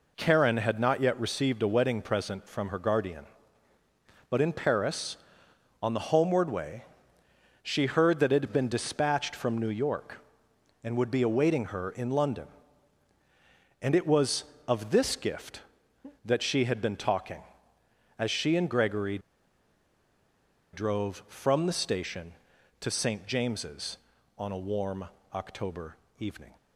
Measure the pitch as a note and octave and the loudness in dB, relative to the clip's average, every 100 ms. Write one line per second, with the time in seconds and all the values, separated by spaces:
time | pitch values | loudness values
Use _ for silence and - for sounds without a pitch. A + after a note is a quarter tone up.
0 | _ - - D#3+ C3+ A2+ A2 A2 B2 C3 | _ -4 4 6 6 4 0 2 2 4
1 | B2+ A#2+ A2 - C3+ A2+ G#2+ A2+ B2+ A2+ | 2 2 -4 0 0 2 2 2 2 -2
2 | - G#2 - G2 - - G2 F#2+ G#2+ G#2+ | 0 -2 -2 -8 -8 -6 -4 -2 0 0
3 | F#2+ D#2+ C#2 - _ _ _ _ _ _ | 0 -10 -18 -20 _ _ _ _ _ _
4 | _ - _ B2 D#3+ D#3 - A2 A2+ - | _ -20 _ 0 0 2 2 2 0 -4
5 | - - - - _ _ _ _ A#2 A2+ | -8 -12 -18 -20 _ _ _ _ -2 -2
6 | - D#3+ E3+ F3+ E3+ G2 D2+ A2 - - | 2 2 4 2 0 -4 -6 -12 -18 -20
7 | _ _ _ _ _ _ - - C3+ D#3+ | _ _ _ _ _ _ -6 0 2 4
8 | E3 D#3+ C#3+ C#3 C#3 C#3+ B2+ A#2 - - | 4 6 4 4 2 0 0 -2 -4 0
9 | D3 C#3+ - - B2 A2+ A2 G#2+ C#3+ G#2 | 0 0 -2 -4 -2 0 -2 0 -2 -2
10 | - - _ _ _ _ _ _ A2+ A#2+ | -6 -20 _ _ _ _ _ _ -4 0
11 | A#2+ C3 A#2 A2+ D#3 D#3 A2 F#2+ F#2 B2 | 0 2 2 4 4 2 -2 -4 -6 -4
12 | B2 C#3 D3 G2 D2+ - _ _ _ _ | -2 0 0 -2 -10 -20 _ _ _ _
13 | _ _ _ _ _ _ _ _ C3 E3+ | _ _ _ _ _ _ _ _ 2 2
14 | E3 D3 C3 - - - - A#2 G#2+ F#3+ | 4 4 4 -2 -8 -14 -2 -2 4 2
15 | C4+ - G#2+ D#2 - - - _ _ _ | 2 -2 -4 -6 -12 -18 -20 _ _ _
16 | C#4+ _ G#2+ A#2+ - C#3 A#2+ A2+ A2 G2+ | -20 _ 0 0 2 0 2 0 -2 -2
17 | - F#2+ - E2 - _ _ _ _ _ | 0 0 -2 -16 -16 _ _ _ _ _
18 | _ - A2 - D3+ E3+ E3+ A#2+ G#2+ G#2 | _ -4 -2 0 2 2 2 2 2 0
19 | G2+ G2+ - _ _ _ _ _ _ _ | -4 -6 -10 _ _ _ _ _ _ _
20 | _ _ _ _ _ _ _ F2 G#2+ G#2 | _ _ _ _ _ _ _ -4 -2 0
21 | G2+ F#2+ - - C3+ C#3 F3 F3 - G2 | -2 -6 -18 -2 2 4 2 -2 -2 -2
22 | F2+ F#2 E2 E2+ _ _ _ _ - - | -2 -10 -12 -18 _ _ _ _ -6 -2
23 | B2 G#2 G2 B2+ A#2+ G#2+ D#2 D2 - - | -2 -2 -4 -2 -2 -4 -8 -10 -12 -12
24 | _ _ _ - G2+ F#2+ F#2+ G#2 G2 F#2+ | _ _ _ -10 -6 -6 -4 -2 -2 -6
25 | F2+ - _ F#2+ - - G2 E2+ D#2+ - | -10 -16 _ -10 -10 -8 -8 -6 -14 -16
26 | _ _ G#2 - D2+ - _ | _ _ -10 -10 -20 -20 _